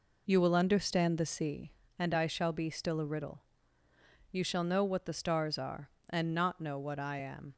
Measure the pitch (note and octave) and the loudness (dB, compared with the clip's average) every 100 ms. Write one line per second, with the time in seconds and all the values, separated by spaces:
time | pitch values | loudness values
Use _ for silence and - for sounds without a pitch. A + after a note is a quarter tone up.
0 | _ _ - F#3+ F3 F3 F3+ G3+ - F#3 | _ _ 4 6 6 6 4 2 4 4
1 | E3+ E3 D#3+ - D#3 C3+ C#3+ - _ - | 4 2 -2 -2 -4 -4 -12 -18 _ -6
2 | F3 E3 E3 - E3+ D#3+ D#3+ - F3 D#3+ | 0 0 0 0 -2 0 -4 -4 -2 -2
3 | D3+ D3+ C#3+ C#3+ _ _ _ _ _ _ | -2 -4 -4 -12 _ _ _ _ _ _
4 | - _ - F#3 F3 F3+ E3+ F#3 G3+ F#3 | -20 _ -6 -2 0 0 2 2 2 -2
5 | - D#3 - D#3+ D#3 D3+ C3 - C#3+ _ | -4 -6 0 0 0 -4 -6 -8 -14 _
6 | - E3+ E3 E3 F3+ - D#3 C#3 C#3+ C#3+ | -6 -2 0 0 0 -2 -6 -6 -6 -6
7 | C#3+ C#3+ C3+ C3+ C#3+ | -6 -6 -8 -10 -14